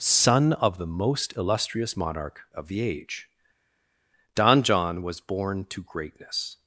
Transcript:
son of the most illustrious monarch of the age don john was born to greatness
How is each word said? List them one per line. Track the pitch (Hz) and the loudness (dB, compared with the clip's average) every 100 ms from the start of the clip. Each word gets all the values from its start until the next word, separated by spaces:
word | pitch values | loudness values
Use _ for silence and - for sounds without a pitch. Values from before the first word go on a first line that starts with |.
son | - - - 127 151 | 2 4 6 6 4
of | - 110 90 | 4 0 0
the | 85 | -6
most | 85 107 143 - - | -2 -2 -2 -4 -4
illustrious | 92 110 - 113 113 | -2 -2 -2 -4 -6
monarch | - 82 78 76 - - | -4 -4 -4 -8 -12 -14
of | - 76 | -14 -8
the | 98 | -4
age | 117 76 - - - _ _ _ _ _ _ _ _ _ _ - | -4 -6 -8 -14 -14 _ _ _ _ _ _ _ _ _ _ 2
don | 107 139 | 6 6
john | 123 98 87 87 | 4 2 2 -4
was | 87 87 | -8 -10
born | - 95 98 98 | -6 -4 -2 -4
to | 95 - | -8 -12
greatness | 92 80 78 _ - - - - | -10 -10 -10 _ -12 -10 -10 -16